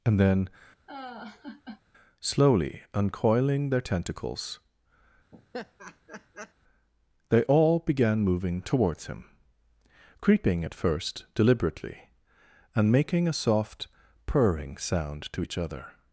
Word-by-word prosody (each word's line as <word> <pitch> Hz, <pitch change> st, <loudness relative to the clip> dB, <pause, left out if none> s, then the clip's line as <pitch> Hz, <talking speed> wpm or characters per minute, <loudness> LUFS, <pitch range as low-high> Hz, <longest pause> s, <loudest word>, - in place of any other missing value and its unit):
And 110 Hz, -4 st, +3 dB
then, 95 Hz, -1 st, +3 dB, 1.7 s
slowly 125 Hz, -, +2 dB
uncoiling 120 Hz, +8 st, +1 dB
their 125 Hz, -1 st, +1 dB
tentacles, 95 Hz, -8 st, -6 dB, 2.7 s
they 115 Hz, +1 st, +5 dB
all 160 Hz, +5 st, +4 dB
began 125 Hz, -10 st, +1 dB
moving 90 Hz, -2 st, -1 dB
towards 95 Hz, -, -1 dB
him -, -, -13 dB, 0.9 s
creeping 110 Hz, -, +2 dB
at 80 Hz, -, -7 dB
first -, -, -3 dB
deliberately, 110 Hz, -8 st, +1 dB, 0.8 s
and 105 Hz, 0 st, +4 dB
making 170 Hz, +6 st, +2 dB
a 165 Hz, -, +1 dB
soft 110 Hz, -6 st, -1 dB, 0.4 s
purring 75 Hz, -4 st, 0 dB
sound 75 Hz, -4 st, -4 dB
to -, -, -5 dB
each -, -, -5 dB
other. 80 Hz, -6 st, -8 dB
110 Hz, 95 wpm, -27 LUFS, 90-135 Hz, 2.7 s, they